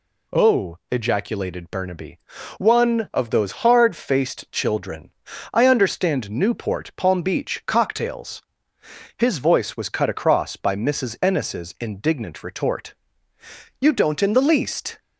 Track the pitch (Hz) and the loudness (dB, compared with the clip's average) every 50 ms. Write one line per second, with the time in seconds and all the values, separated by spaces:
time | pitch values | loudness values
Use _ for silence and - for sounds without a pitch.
0 | _ _ _ _ _ _ - 156 202 226 185 127 98 85 82 - _ _ 123 120 | _ _ _ _ _ _ 0 4 4 4 4 2 -2 -4 -10 -14 _ _ -4 -2
1 | 104 117 110 101 - - 113 98 95 92 85 92 87 - - 98 92 92 87 80 | 0 0 -2 -2 -2 -4 -4 -2 -2 -4 -6 -8 -10 -6 -6 -6 -6 -6 -8 -10
2 | 82 73 71 _ _ _ - - - - - - 180 214 233 240 240 240 233 226 | -12 -14 -14 _ _ _ -18 -18 -16 -16 -10 0 2 4 4 4 4 2 2 0
3 | 214 - - - 123 110 120 113 104 95 - - - 233 247 240 233 226 170 - | -2 -2 -2 -2 -2 2 0 0 0 0 -4 2 4 4 6 6 4 2 0 -4
4 | - - 139 139 135 - - - - _ - - - 117 107 104 92 95 82 80 | -4 -2 0 0 0 -2 -8 -14 -16 _ -8 -2 -2 0 -2 -2 -4 -6 -10 -10
5 | - - _ _ _ - - - - - - 226 247 262 262 233 202 349 - - | -12 -20 _ _ _ -18 -16 -16 -14 -2 2 4 4 6 6 4 2 0 2 0
6 | - 170 147 131 107 101 104 123 180 233 220 - - 110 92 76 - - _ - | 0 0 0 0 -2 -4 -2 0 0 0 0 -2 -2 -2 -2 -2 -4 -10 _ 0
7 | - 185 190 180 156 185 185 123 - - - - _ - - 233 214 - - - | 2 2 2 2 0 0 -2 -2 -2 -6 -10 -8 _ 0 0 0 0 0 -2 -4
8 | 123 87 67 57 - - - - _ _ _ _ _ _ _ _ _ - - - | -4 -4 -4 -8 -12 -12 -14 -16 _ _ _ _ _ _ _ _ _ -20 -20 -20
9 | - - _ - 233 254 196 139 123 160 175 131 104 - - - 107 - - - | -20 -20 _ 0 0 0 0 2 4 4 4 4 2 -2 -6 -8 -8 -6 -2 0
10 | 147 117 101 - - 160 143 95 78 - - - - 101 98 101 110 139 143 - | 0 0 0 0 2 4 4 4 2 -4 -10 -2 -2 -2 0 0 -2 -2 -2 -2
11 | 135 117 - - - 190 196 147 107 - - 92 85 85 - _ 120 110 104 98 | -6 -8 -4 0 0 0 2 0 -2 -4 -6 -8 -8 -10 -10 _ -8 -8 -8 -2
12 | - 151 160 135 110 87 78 - - 92 _ - 143 127 92 - - - - _ | -2 -2 -2 0 -4 -8 -10 -10 -12 -12 _ -2 -2 -2 -2 -2 -8 -16 -20 _
13 | _ _ _ _ _ _ _ _ - - - - - _ _ _ 254 302 254 - | _ _ _ _ _ _ _ _ -20 -20 -20 -20 -20 _ _ _ 2 2 4 4
14 | 185 151 151 - 202 202 214 247 269 294 330 233 120 - - - _ - - - | 2 2 2 0 0 2 4 4 4 4 2 2 0 -4 -8 -10 _ -12 -14 -14
15 | _ _ _ | _ _ _